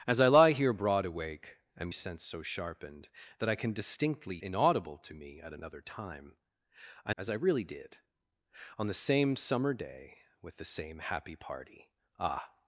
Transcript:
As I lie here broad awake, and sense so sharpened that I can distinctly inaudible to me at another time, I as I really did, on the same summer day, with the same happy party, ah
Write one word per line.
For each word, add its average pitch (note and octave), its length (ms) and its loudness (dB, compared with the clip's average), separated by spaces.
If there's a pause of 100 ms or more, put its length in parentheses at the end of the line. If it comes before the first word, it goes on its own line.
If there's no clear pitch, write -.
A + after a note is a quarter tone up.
As B2 120 4
I B2+ 100 10
lie D#3 220 12
here C3+ 220 2
broad G2 320 2
awake, D#2+ 540 -6 (180)
and F2 140 -4
sense E2+ 320 -8
so D#2+ 220 -6
sharpened D#2 680 -8 (300)
that A2 100 0
I A2 60 0
can A2 180 -2
distinctly G#2+ 640 -2
inaudible F#2+ 600 2
to - 140 -14
me D2 300 -14
at D#2+ 100 -12
another D#2 300 -12
time, D2+ 540 -12 (680)
I A2 140 -4
as G2+ 100 -8
I A2 60 -2
really C3+ 300 0
did, C#2+ 340 -14 (800)
on G#2+ 80 0
the G2+ 80 -2
same C#3 420 2
summer C3+ 380 0
day, C2+ 440 -12 (220)
with E2+ 160 -16
the - 80 -10
same D#2+ 360 -8
happy D#2+ 360 -6
party, - 540 -14 (280)
ah D#2+ 360 -6 (140)